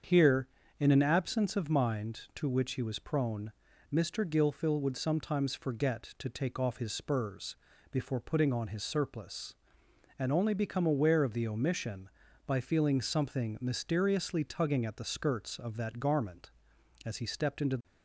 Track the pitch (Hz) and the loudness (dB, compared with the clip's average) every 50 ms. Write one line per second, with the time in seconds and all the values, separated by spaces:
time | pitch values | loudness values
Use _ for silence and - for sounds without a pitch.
0 | - - 175 175 160 143 131 135 131 _ _ _ _ _ _ _ 147 143 143 139 | 0 6 6 8 8 8 6 4 0 _ _ _ _ _ _ _ 4 6 6 6
1 | 143 143 160 185 - - - 226 208 180 - 202 165 143 156 139 127 117 110 104 | 6 6 4 2 2 0 0 0 0 0 0 -2 0 2 2 4 4 2 0 -2
2 | 104 113 110 - - - _ - 151 139 127 131 127 - - - 120 113 107 - | -4 -6 -8 -10 -14 -16 _ -4 -2 0 2 0 0 0 -2 -4 -4 -4 -4 -8
3 | _ - - 143 127 117 110 104 104 110 - _ _ _ - _ _ _ 135 156 | _ -2 -2 0 0 0 -2 -4 -6 -8 -10 _ _ _ -20 _ _ _ 0 0
4 | 170 - - - 214 165 151 156 151 151 143 - - 156 151 151 139 139 127 - | 0 0 -2 -2 -2 2 2 2 2 2 2 0 0 0 0 2 0 -2 -2 -2
5 | - 160 160 156 - - 156 143 139 131 - - - 135 120 107 143 135 120 - | -2 0 0 0 0 -2 -2 0 0 -2 -2 -4 -4 -6 -2 0 0 0 0 -2
6 | - - - _ - 127 - - 139 127 - - 131 127 - - 120 107 - - | -8 -18 -18 _ -8 -8 -6 -4 -4 -4 -2 -2 -2 -2 -2 -2 -6 -6 -6 -8
7 | - - 143 131 113 101 95 90 - - - _ _ _ - _ _ _ - 131 | -4 -2 -2 0 0 -4 -8 -10 -12 -14 -14 _ _ _ -20 _ _ _ -6 -6
8 | - - 135 120 - - - 151 156 143 123 117 113 95 104 104 - - - 151 | -4 -2 -6 -6 -4 -2 0 2 2 2 2 -2 -4 -4 -6 -8 -8 -4 -2 -2
9 | 139 - - 113 95 92 - - - - - _ _ _ _ _ _ _ _ _ | -2 -2 -4 -14 -12 -12 -12 -14 -14 -14 -16 _ _ _ _ _ _ _ _ _
10 | _ _ _ - 131 127 139 170 202 220 214 185 208 - - 190 175 165 151 135 | _ _ _ -4 -2 0 2 2 2 0 0 0 -2 -2 0 0 2 2 4 4
11 | 151 160 165 160 143 123 104 120 113 110 107 110 123 165 180 - - 117 101 95 | 4 4 4 4 2 0 0 -2 -2 -2 -2 0 0 0 0 -2 -4 -6 -8 -8
12 | 95 - _ _ - - - _ _ - 135 131 - - 165 156 151 147 139 131 | -14 -18 _ _ -20 -20 -20 _ _ -2 -2 -2 0 0 0 2 4 4 2 2
13 | 117 - - 156 147 131 - 135 117 110 107 - 123 127 120 - - - 165 175 | 0 0 0 0 -2 0 -2 -2 -2 -2 -4 -4 -4 -4 -4 -4 -4 -2 0 2
14 | 190 196 196 185 - - - 165 143 - - - 165 147 143 131 117 110 110 - | 2 2 2 0 -2 -2 -2 -2 -2 -4 -2 -2 0 0 0 0 0 -2 -6 -8
15 | 113 - - - - 151 127 107 - - - - 120 117 107 113 117 113 113 120 | -10 -8 -8 -2 -2 0 -2 -2 -6 -10 -12 -8 -8 -8 -6 -4 -6 -6 -6 -2
16 | 139 143 151 147 113 95 85 - - - _ _ _ _ _ _ _ _ _ _ | 0 2 2 2 0 -2 -8 -14 -20 -20 _ _ _ _ _ _ _ _ _ _
17 | - 113 104 - 120 - - - 151 143 - - 147 139 135 120 - _ _ _ | -10 -8 -6 -4 -6 -6 -4 -2 -4 -4 -2 -2 -2 -2 -2 -2 -6 _ _ _